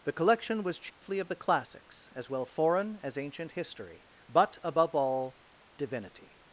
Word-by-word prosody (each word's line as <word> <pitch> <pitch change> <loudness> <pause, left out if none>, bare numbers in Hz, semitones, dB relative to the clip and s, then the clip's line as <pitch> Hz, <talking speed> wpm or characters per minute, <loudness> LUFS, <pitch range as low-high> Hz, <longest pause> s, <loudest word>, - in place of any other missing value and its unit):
The 145 - -2
collection 225 +4 +4
was 180 -3 -1
chiefly 195 0 -6
of 185 - -4
the - - -3
classics, - - -1
as 125 0 -7
well 130 -2 -2
foreign 185 +7 +2
as 140 +1 -3
ancient 145 +4 -6
history, 175 -2 -7 0.2
but, - - +6
above 165 -1 +3
all, 130 -2 +1 0.4
divinity. - - -8
165 Hz, 155 wpm, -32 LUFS, 135-185 Hz, 0.4 s, but